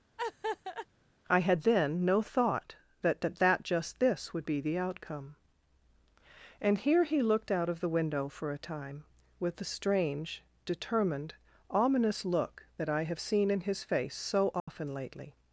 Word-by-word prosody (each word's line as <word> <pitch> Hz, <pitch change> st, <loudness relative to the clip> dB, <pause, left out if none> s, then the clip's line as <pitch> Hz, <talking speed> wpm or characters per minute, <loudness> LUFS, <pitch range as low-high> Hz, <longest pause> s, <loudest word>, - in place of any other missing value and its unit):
I 180 Hz, -, +7 dB
had 180 Hz, -3 st, +3 dB
then 180 Hz, -6 st, +3 dB
no 195 Hz, +4 st, +5 dB
thought 245 Hz, +2 st, 0 dB, 0.3 s
that -, -, +1 dB
that -, -, -2 dB
that 185 Hz, 0 st, +5 dB
just 170 Hz, -3 st, -2 dB
this 255 Hz, -8 st, +2 dB
would 165 Hz, -3 st, -5 dB
be 150 Hz, -2 st, -1 dB
the 155 Hz, +4 st, -1 dB
outcome," 155 Hz, -6 st, -6 dB, 1.2 s
and 205 Hz, 0 st, +3 dB
here 295 Hz, -, +5 dB
he 305 Hz, -3 st, +1 dB
looked 220 Hz, -2 st, +2 dB
out 175 Hz, -3 st, +1 dB
of 170 Hz, -1 st, -3 dB
the 175 Hz, -, -1 dB
window 155 Hz, -4 st, 0 dB
for 150 Hz, +1 st, -6 dB
a 145 Hz, -, -5 dB
time, 145 Hz, -1 st, -9 dB, 0.3 s
with 175 Hz, -1 st, -2 dB
the 200 Hz, -, -7 dB
strange, 165 Hz, -7 st, -1 dB, 0.2 s
determined, 175 Hz, -5 st, -1 dB, 0.3 s
ominous 225 Hz, -1 st, +3 dB
look 175 Hz, -3 st, -1 dB
that 160 Hz, -2 st, -3 dB
I 150 Hz, +1 st, +1 dB
have 165 Hz, 0 st, -4 dB
seen 205 Hz, -2 st, +2 dB
in 200 Hz, -1 st, +1 dB
his 195 Hz, +1 st, -3 dB
face -, -, -1 dB
so 195 Hz, -1 st, +1 dB
often 165 Hz, -4 st, -6 dB
lately. 135 Hz, -2 st, -10 dB
180 Hz, 160 wpm, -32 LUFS, 155-205 Hz, 1.2 s, I